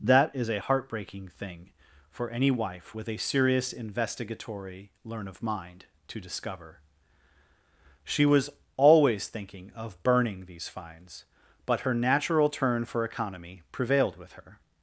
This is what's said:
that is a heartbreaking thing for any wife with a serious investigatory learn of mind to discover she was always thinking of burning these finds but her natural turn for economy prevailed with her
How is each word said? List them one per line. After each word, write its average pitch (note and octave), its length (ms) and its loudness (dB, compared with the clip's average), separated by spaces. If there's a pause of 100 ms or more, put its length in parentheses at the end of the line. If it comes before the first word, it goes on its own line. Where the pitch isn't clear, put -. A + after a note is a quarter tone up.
that C3 300 6
is B2 160 -2
a G#2 100 -2
heartbreaking G2+ 800 -4
thing F2+ 320 -10 (420)
for A#2+ 180 -4
any C3 220 2
wife G2+ 440 -4
with A2 160 -8
a G#2+ 100 -4
serious C3 540 2
investigatory G#2 1160 -6 (140)
learn A2 240 -6
of F2+ 140 -12
mind F#2 440 -6 (220)
to A2+ 120 -10
discover F2+ 600 -10 (1200)
she - 220 0
was C#3+ 240 4 (260)
always C#3 520 6
thinking F#2+ 480 -12
of A2+ 260 -10
burning A#2 440 2
these F2 220 -14
finds E2+ 580 -14 (420)
but A#2+ 140 2
her B2+ 120 0
natural C#3+ 560 2
turn A#2+ 360 0
for A#2 180 -2
economy F#2+ 580 -8 (100)
prevailed B2+ 440 2
with F2 160 -16
her - 260 -20 (240)